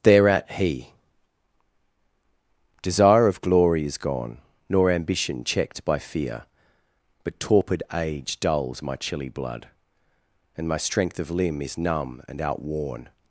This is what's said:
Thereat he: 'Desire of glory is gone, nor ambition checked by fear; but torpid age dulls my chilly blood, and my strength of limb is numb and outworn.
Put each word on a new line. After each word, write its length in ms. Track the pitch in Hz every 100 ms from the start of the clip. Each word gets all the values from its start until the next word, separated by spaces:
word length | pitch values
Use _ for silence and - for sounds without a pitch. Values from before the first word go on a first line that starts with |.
Thereat 500 | 110 101 101 95 -
he: 400 | - 92 65 62 _ _ _ _ _ _ _ _ _ _ _ _ _ _ _ _ _ _ _
'Desire 460 | 92 87 101 113 113
of 120 | 92
glory 440 | 92 90 87 82
is 140 | 73 -
gone, 400 | 73 67 58 58 _ _ _
nor 220 | 95 92
ambition 540 | 87 82 90 - 65
checked 420 | 60 - - -
by 140 | - 73
fear; 460 | - 82 65 57 - _ _ _ _ _ _ _
but 160 | - -
torpid 440 | - 104 - 87 -
age 460 | 85 80 73 64 -
dulls 420 | 90 76 64 64
my 140 | 69
chilly 340 | 67 - 76 67
blood, 380 | 67 64 58 - _ _ _ _ _ _ _ _ -
and 100 | 82
my 100 | 80
strength 420 | - - 90 -
of 100 | 76
limb 320 | 87 90 73
is 160 | 69 -
numb 460 | 85 80 65 64 -
and 140 | 69
outworn. 680 | 76 - 73 76 71 60 60 _ _